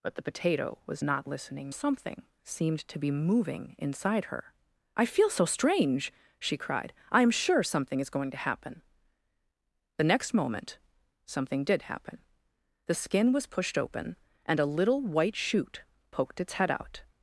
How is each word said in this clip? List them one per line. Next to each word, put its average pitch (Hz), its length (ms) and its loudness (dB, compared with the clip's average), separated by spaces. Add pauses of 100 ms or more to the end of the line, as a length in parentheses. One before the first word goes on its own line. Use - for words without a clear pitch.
But - 140 -6
the - 60 -6
potato - 640 -2
was - 180 -6
not 143 260 -2
listening 139 460 -10
something - 540 -4 (200)
seemed 160 460 -2
to - 100 -10
be 143 140 -2
moving 165 640 -2
inside 185 480 -2
her. - 260 -10 (440)
"I 240 100 4
feel 403 240 4
so - 140 4
strange!" 165 680 2 (280)
she - 180 -2
cried. - 340 -4 (200)
"I 247 100 8
am 240 80 8
sure 302 320 4
something 139 380 0
is 139 100 -4
going 139 220 -2
to - 140 -6
happen." - 360 -6 (1120)
The 156 140 4
next 233 240 2
moment 135 440 -2 (460)
something 139 400 -2
did 180 180 2
happen. - 360 -12 (680)
The - 80 2
skin 220 380 2
was 277 140 0
pushed - 320 -2
open, - 400 -6 (260)
and 156 160 2
a 147 140 2
little 214 260 4
white 180 360 0
shoot - 460 -2 (280)
poked - 300 -4
its - 140 -6
head 180 160 2
out. - 340 -6 (180)